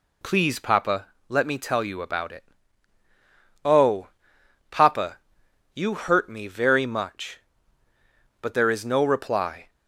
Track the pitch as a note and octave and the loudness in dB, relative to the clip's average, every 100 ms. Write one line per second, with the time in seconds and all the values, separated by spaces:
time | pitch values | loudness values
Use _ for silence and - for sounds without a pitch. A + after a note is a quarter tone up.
0 | _ _ - F#3+ E3 B2 - G#2 - G2 | _ _ -2 0 0 -2 0 0 2 -4
1 | - _ _ B2+ C#3 C#3 - A#2+ G#2+ F2+ | -6 _ _ -2 -2 -6 -4 -4 -4 -8
2 | F2 F2 E2+ - _ _ _ _ _ _ | -6 -6 -8 -14 _ _ _ _ _ _
3 | _ _ _ _ _ _ C#3+ D3+ C3 G2+ | _ _ _ _ _ _ 4 6 6 2
4 | F2+ _ _ _ _ _ _ - D3+ A#2+ | -8 _ _ _ _ _ _ 4 4 4
5 | F2+ - _ _ _ _ _ - G3+ G#3 | -6 -10 _ _ _ _ _ -6 -6 -6
6 | - F3 - A2 G2+ G2 B2 C3 B2+ A2+ | 0 0 0 -14 -12 -2 2 2 0 -4
7 | F#2+ - - - _ _ _ _ _ _ | -6 -10 -16 -16 _ _ _ _ _ _
8 | _ _ _ _ A#2 B2 A2+ A2+ A#2 C3 | _ _ _ _ -6 0 0 0 -2 0
9 | C#3+ C#3 - G#2+ F2 E2 - _ | 0 -2 -2 -2 -2 -8 -20 _